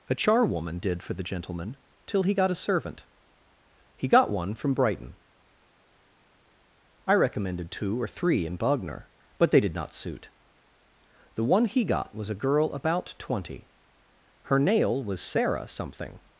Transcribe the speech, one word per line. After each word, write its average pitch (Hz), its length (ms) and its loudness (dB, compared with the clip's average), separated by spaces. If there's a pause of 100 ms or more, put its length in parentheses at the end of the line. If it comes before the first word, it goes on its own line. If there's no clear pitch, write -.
A 131 60 2
charwoman 92 640 2
did 90 220 0
for - 120 -8
the 90 100 -4
gentleman 87 540 -6 (280)
till 190 180 0
he 190 100 2
got 190 200 2
a 175 40 -2
servant. 170 500 -2 (920)
He 131 120 -4
got 233 220 6
one 98 240 -2
from 139 200 -2
Brighton. 104 420 -2 (1900)
I 196 80 4
recommended 95 560 0
two 107 320 -2
or 110 60 -2
three 131 380 0
in 87 100 -4
Bognor, 107 540 -2 (280)
but 170 140 4
they 147 80 8
did 92 160 0
not 82 180 -6
suit. - 360 -8 (1040)
The 113 80 0
one 190 220 4
he 233 180 0
got 101 320 -2
was 107 140 -6
a 101 60 -2
girl 143 380 0
about 165 440 -2
twenty. - 500 -6 (760)
Her 135 160 2
nail 139 440 2
was 98 180 -4
Sarah 107 460 -2
Something. 76 520 -10 (200)